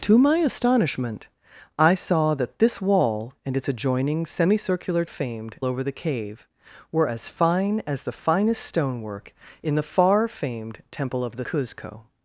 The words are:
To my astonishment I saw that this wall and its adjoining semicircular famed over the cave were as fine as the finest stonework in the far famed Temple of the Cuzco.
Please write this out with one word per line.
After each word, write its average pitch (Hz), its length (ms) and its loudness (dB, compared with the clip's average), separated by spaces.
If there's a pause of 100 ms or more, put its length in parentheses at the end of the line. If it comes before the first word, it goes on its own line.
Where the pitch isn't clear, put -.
To 208 160 6
my 285 220 6
astonishment 220 880 0 (500)
I 160 160 8
saw 160 400 2
that 131 240 -2
this 233 240 2
wall 131 520 0 (120)
and 131 100 -2
its 131 140 -2
adjoining 135 560 -2
semicircular 180 800 0
famed 113 580 -8
over 127 180 -2
the 139 100 -2
cave 117 540 -6 (460)
were 160 160 2
as 117 220 -6
fine 190 560 0
as 143 160 -4
the 127 100 -4
finest 208 500 0
stonework 117 720 -4 (300)
in 147 140 0
the 151 60 2
far 196 460 2
famed 113 600 -8
Temple 127 340 -4
of 117 120 -8
the 120 100 -6
Cuzco. - 640 -6 (180)